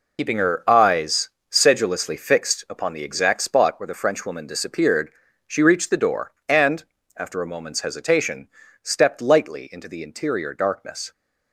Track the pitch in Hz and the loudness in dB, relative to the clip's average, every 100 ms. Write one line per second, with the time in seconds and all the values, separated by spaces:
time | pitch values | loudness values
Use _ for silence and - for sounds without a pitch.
0 | _ - 135 110 92 85 - 117 104 87 | _ -8 -4 0 0 0 4 6 6 4
1 | 78 - - _ _ - 147 120 104 87 | 0 -4 -6 _ _ 2 4 4 0 -2
2 | - 78 - 135 - - - - 92 80 | -4 -8 0 0 2 -6 -6 -8 -8 -6
3 | 73 - 92 104 - 135 120 - 98 87 | -10 0 0 0 0 2 2 0 -12 -4
4 | 101 101 101 85 76 76 - - 160 80 | -4 -4 -10 -10 -10 -8 -6 0 2 2
5 | 80 _ _ _ _ - 156 175 - 170 | -2 _ _ _ _ 2 4 4 0 0
6 | 98 65 - _ - 151 139 160 _ _ | 0 -2 -8 _ 0 2 4 0 _ _
7 | _ - 87 92 85 85 80 76 85 76 | _ -14 -8 -6 -6 -8 -8 -8 -8 -8
8 | - 165 - 69 69 _ - _ - - | 0 0 0 -10 -14 _ -20 _ -10 2
9 | 143 - 123 156 - 73 65 87 85 85 | 0 2 4 4 4 -14 -14 -16 -14 -12
10 | 78 - 151 110 76 69 98 92 - - | -14 -8 -4 -4 -6 -2 -2 -2 -10 -14
11 | - _ _ _ _ | -14 _ _ _ _